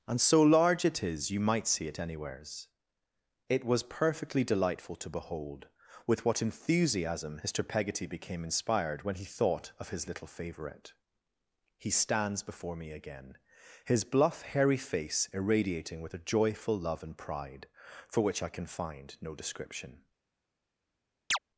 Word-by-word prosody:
And 120 Hz, +2 st, -1 dB
so 155 Hz, +7 st, +9 dB
large 170 Hz, +3 st, +7 dB
it 160 Hz, -8 st, +2 dB
is, 80 Hz, -4 st, -2 dB
you 100 Hz, -, -1 dB
might 110 Hz, +1 st, +2 dB
see 80 Hz, -, +3 dB
it 75 Hz, -, -9 dB
anywheres.' 75 Hz, -3 st, -8 dB, 0.8 s
It 130 Hz, 0 st, +1 dB
was 120 Hz, 0 st, +3 dB
perfectly 150 Hz, -1 st, 0 dB
delightful 95 Hz, -6 st, 0 dB
to -, -, -9 dB
behold 75 Hz, -4 st, -8 dB, 0.4 s
with 115 Hz, -, +2 dB
what 115 Hz, -1 st, +2 dB
enthusiasm 95 Hz, -, 0 dB
Mister -, -, -1 dB
Peggotty -, -, -2 dB
became 85 Hz, -2 st, -8 dB
inspired 80 Hz, -2 st, 0 dB
when 100 Hz, -1 st, -3 dB
he 100 Hz, +2 st, -10 dB
thought -, -, -1 dB
of -, -, -11 dB
his -, -, -5 dB
little -, -, -9 dB
favourite. 80 Hz, -4 st, -11 dB, 0.8 s
He -, -, -6 dB
stands 105 Hz, -2 st, +3 dB
before 85 Hz, -2 st, -9 dB
me 80 Hz, -2 st, -11 dB
again, 65 Hz, -3 st, -14 dB, 0.5 s
his 120 Hz, -5 st, +2 dB
bluff 150 Hz, -, +3 dB
hairy 140 Hz, -1 st, +3 dB
face 130 Hz, -, -1 dB
irradiating 95 Hz, -5 st, 0 dB
with 80 Hz, -, -11 dB
a 85 Hz, -3 st, -11 dB
joyful 110 Hz, 0 st, +1 dB
love 80 Hz, -2 st, -4 dB
and 80 Hz, 0 st, -12 dB
pride, 70 Hz, -3 st, -9 dB, 0.4 s
for -, -, +1 dB
which -, -, 0 dB
I -, -, -3 dB
can 90 Hz, -1 st, -9 dB
find 75 Hz, -5 st, -9 dB
no 80 Hz, -, -9 dB
description. -, -, -9 dB
95 Hz, 145 wpm, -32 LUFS, 80-120 Hz, 0.8 s, so